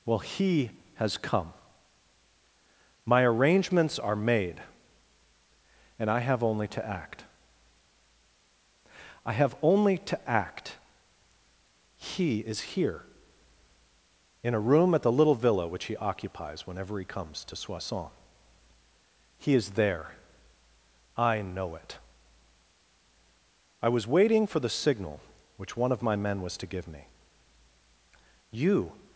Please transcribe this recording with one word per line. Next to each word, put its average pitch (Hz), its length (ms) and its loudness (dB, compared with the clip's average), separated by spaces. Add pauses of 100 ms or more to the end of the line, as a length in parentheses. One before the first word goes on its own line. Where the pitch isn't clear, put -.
Well, 113 140 2
he 165 520 0 (240)
has 110 220 -2
come. 85 360 -2 (1500)
My 123 180 6
arrangements 160 760 4
are 107 160 0
made. 104 460 0 (1400)
And 110 100 0
I 113 100 2
have 123 240 0
only 107 260 0
to - 180 -8
act.... - 380 -10 (2000)
I - 100 -4
have 127 280 2
only 196 380 4
to - 280 -6
act! - 500 -2 (1160)
He 147 440 -2
is 110 220 -6
here, 117 440 -4 (1400)
in 120 140 -2
a 110 40 0
room 156 360 4
at 151 80 0
the 120 80 4
little 147 240 6
villa 107 320 2
which 87 180 -8
he 110 120 -6
occupies 87 680 -8
whenever 95 320 -8
he 92 80 -8
comes 82 400 -10
to - 100 -16
Soissons. 90 540 -8 (1300)
He - 180 0
is 107 180 2
there, 98 440 0 (1000)
I 117 260 2
know 92 320 -6
it. - 240 -16 (1800)
I 117 60 2
was 120 180 2
waiting 214 400 4
for 160 140 -2
the 120 100 -2
signal 95 500 -2 (360)
which - 200 -12
one 123 140 0
of 120 140 -2
my 110 100 2
men 101 260 -2
was 90 160 -8
to 92 120 -10
give 87 200 -8
me. 73 200 -16 (1400)
You 120 460 0 (180)